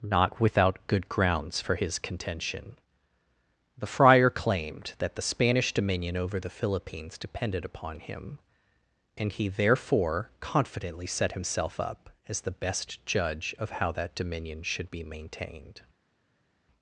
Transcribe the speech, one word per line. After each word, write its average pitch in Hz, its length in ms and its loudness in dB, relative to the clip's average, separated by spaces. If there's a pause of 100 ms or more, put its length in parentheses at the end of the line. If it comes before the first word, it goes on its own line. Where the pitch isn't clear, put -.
Not 92 360 4
without 98 480 6
good 98 220 2
grounds 87 520 2
for - 160 0
his - 240 -2
contention, - 760 -8 (1000)
the 104 120 -8
friar 127 440 8
claimed 87 680 -2
that - 180 -2
the - 60 -6
Spanish 123 500 2
dominion 90 460 0
over 92 200 -2
the 90 120 -4
Philippines 87 680 -4
depended 92 460 -4
upon 80 360 -10
him, 135 400 -12 (760)
and 104 160 -2
he 104 160 -2
therefore 101 840 2 (100)
confidently 92 640 -2
set - 240 0
himself - 480 -4
up - 300 -6 (180)
as 104 140 -6
the 92 100 -6
best - 540 -6
judge 82 520 -2
of 110 120 -4
how 85 240 -2
that - 220 -6
dominion 82 480 -6
should - 280 -6
be 82 120 -10
maintained. 78 800 -12 (1000)